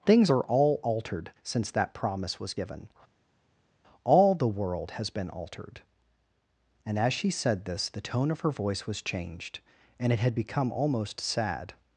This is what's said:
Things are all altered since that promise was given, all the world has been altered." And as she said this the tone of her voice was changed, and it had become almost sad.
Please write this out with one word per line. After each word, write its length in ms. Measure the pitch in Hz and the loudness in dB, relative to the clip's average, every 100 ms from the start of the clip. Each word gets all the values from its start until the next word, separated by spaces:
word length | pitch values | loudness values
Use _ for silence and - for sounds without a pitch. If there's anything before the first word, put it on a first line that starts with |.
Things 260 | - 226 196 | 8 8 8
are 100 | 131 | 4
all 380 | - 123 147 147 | 4 4 4 2
altered 480 | 117 113 - 90 82 _ | 0 -2 -2 -6 -8 _
since 280 | - 127 104 | -4 -4 0
that 240 | 110 95 | 0 -2
promise 440 | - 110 95 90 - | -2 -4 -2 -6 -6
was 160 | 95 | -8
given, 360 | - 90 73 - _ _ _ _ _ _ _ _ _ _ _ | -6 -6 -8 -14 _ _ _ _ _ _ _ _ _ _ _
all 320 | - 156 196 | 6 6 8
the 120 | 180 123 | 4 0
world 440 | 104 95 87 78 | 0 -2 -2 -6
has 180 | - 107 | -8 -6
been 200 | 107 90 | -6 -6
altered." 520 | - 85 - - - _ _ _ _ _ _ _ _ _ _ | -8 -12 -12 -16 -18 _ _ _ _ _ _ _ _ _ _
And 140 | 110 107 | -4 2
as 160 | 120 | 2
she 160 | - 196 | 2 -2
said 340 | - 127 98 | 0 0 0
this 240 | 92 87 - | -2 -6 -6
the 120 | 101 | -8
tone 280 | - 123 143 | -4 -2 0
of 120 | 160 | 0
her 100 | 165 | -2
voice 360 | 139 101 98 - | -2 -2 -4 -6
was 140 | 104 | -6
changed, 600 | - 95 87 85 - - _ _ _ _ | -6 -6 -8 -12 -14 -16 _ _ _ _
and 100 | 123 | 0
it 80 | 117 | 2
had 160 | 123 | 2
become 400 | 113 110 - 127 | 0 -2 -2 -2
almost 480 | 110 147 123 104 - | -2 -2 0 -4 -6
sad. 540 | - - 107 76 98 - _ | -4 -2 -2 -4 -8 -16 _